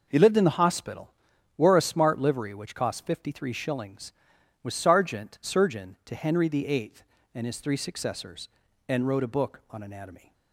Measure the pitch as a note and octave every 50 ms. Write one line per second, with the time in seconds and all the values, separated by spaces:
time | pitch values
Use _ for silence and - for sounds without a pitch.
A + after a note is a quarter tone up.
0 | _ _ - C#3+ F#3 A3 G#3+ A3 G3 D#3+ - - F3 F3 - - - - G2+ F#2+
1 | F#2+ - _ _ _ _ _ _ _ _ _ - D3 F#3 F#3+ E3+ - - - E3+
2 | D#3 D#3 D#3 - C3+ D3 C#3 B2+ G#2+ G2+ G2+ G2+ G#2+ - - - B2+ A#2 - -
3 | _ - E3+ - _ D3+ D3 - D3 C3 A2+ - - D#3+ D3 C3 G#2+ G2+ G2 -
4 | - - _ _ _ _ _ _ _ _ _ _ - C3 - - - E3+ E3+ G3
5 | F#3+ - A#2+ G2+ G#2+ - - _ - - - F#3 G3 F3 A#2+ G#2+ F#2 F2+ F#2 _
6 | _ - A#2+ - - D#3 D#3+ F3 E3 D#3+ D3 C#3+ C#3+ - D3 C3 G#2+ - _ -
7 | _ _ _ _ _ _ _ B2 A#2 A#2+ A2 - - D3 C#3+ C#3 - - - -
8 | - A#2 G2 - - G2 E2+ - - _ _ _ _ _ _ _ _ - C3 B2
9 | B2+ C3 C3+ C3+ C3 A#2 B2 C#3+ C3 - - - _ _ - G#2+ G#2 G2+ G2+ G2
10 | G2 F#2+ - - _ _ _ _ _ _